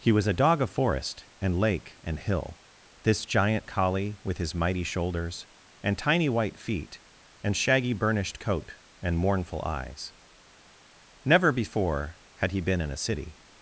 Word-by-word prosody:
He 115 - +5
was 105 -2 +4
a 100 -1 +2
dog 155 0 +6
of 130 - -3
forest 65 - -1 0.2
and 90 -2 0
lake 105 -4 0
and 80 -2 -5
hill, - - -3 0.4
this 110 0 +3
giant 110 0 +2
collie 95 +2 -1
with 95 - -3
his 85 -1 -4
mighty 85 +1 0
shoulders 85 0 -3 0.4
and 100 0 0
tiny 155 0 +4
white 115 -5 0
feet - - -6 0.4
and 100 -3 0
shaggy 130 +4 +4
burnished 110 -3 0
coat - - -3 0.3
and 85 -1 0
mournful 95 -1 0
eyes. - - -6 1.1
Never 170 +3 +8
before 90 - -2 0.2
had 95 0 -1
he 95 - 0
been 90 0 +1
in 75 -3 -3
a - - -5
city. - - -4
95 Hz, 160 wpm, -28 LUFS, 85-110 Hz, 1.1 s, Never